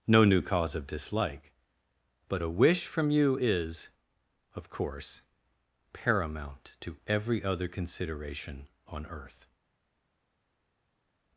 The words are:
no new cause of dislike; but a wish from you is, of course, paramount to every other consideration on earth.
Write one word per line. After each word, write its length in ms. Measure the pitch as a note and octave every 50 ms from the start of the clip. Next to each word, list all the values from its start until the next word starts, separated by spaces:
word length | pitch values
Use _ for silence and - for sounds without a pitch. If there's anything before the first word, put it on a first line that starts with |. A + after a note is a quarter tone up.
| _
no 160 | - A2 A2+ A2
new 180 | G#2 F#2+ F2+
cause 340 | - - G2 F2+ E2 D#2 -
of 120 | E2 C#2
dislike; 640 | C#2+ E2 D2+ - - G#2 G#2+ G#2 D#2 C#2+ C#2+ _ - _ _ _ _ _ _ _ _ _ _ _ _ _ _ _
but 140 | _ G2 F2
a 80 | E2+ E2
wish 380 | E2+ F#2 B2 D#3 F3+ F3 -
from 240 | - - E3+ D#3 D3
you 260 | D3 D3+ D3 C#3 C3
is, 520 | - B2+ A#2 G2 F2 E2 E2 E2 - - - _ _ _ _ _ _ _ _ _ _ _ _ _
of 140 | - E2+ -
course, 520 | - - F2+ D2 C#2 D2 - - - - _ _ _ _ _ _ _ _ _ _ _ _ _ _ -
paramount 800 | - - B2 A2 G2+ E2+ D#2 D#2 D#2 D2 C#2 C#2+ - _ - - _
to 160 | - - D#2 - _
every 360 | - G#2+ G#2 G#2+ A#2 A#2+ G2+ -
other 260 | G2 F#2+ E2 F2+ E2+
consideration 960 | - G2+ F2+ E2 - - F#2 D#2+ D#2+ D2 D2+ D2 C#2+ - - - C#2+ C2+ C#2+ - _ _ _
on 180 | - E2+ D2+ D#2
earth. 400 | - D#2 D2+ C#2 - - - - _ _ _ _ _ _ _ _ _ _ _ _ _ _ _ _ _ _ _ _ _ _ _ _ _ _ _ _ _ _ _ _ _ _ _ _ _ _